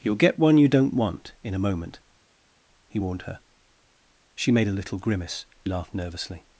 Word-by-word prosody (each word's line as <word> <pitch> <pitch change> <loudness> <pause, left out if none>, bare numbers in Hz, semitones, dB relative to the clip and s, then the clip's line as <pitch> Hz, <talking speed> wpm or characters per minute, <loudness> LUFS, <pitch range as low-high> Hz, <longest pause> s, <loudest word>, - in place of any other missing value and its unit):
"You'll 105 - 0
get 175 - +4
one 155 -1 +7
you 145 -1 +9
don't 135 -1 +4
want 110 -7 -3
in - - -7
a 95 - -3
moment," 95 -4 -4 0.9
he 110 - -5
warned 90 -3 -4
her. - - -12 1.0
She - - +1
made 115 -3 +4
a 100 - -2
little 100 0 -6
grimace. 95 -3 -4 0.2
"Laughed 90 -2 -5
nervously. 90 -1 -8
100 Hz, 175 wpm, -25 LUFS, 90-120 Hz, 1.0 s, you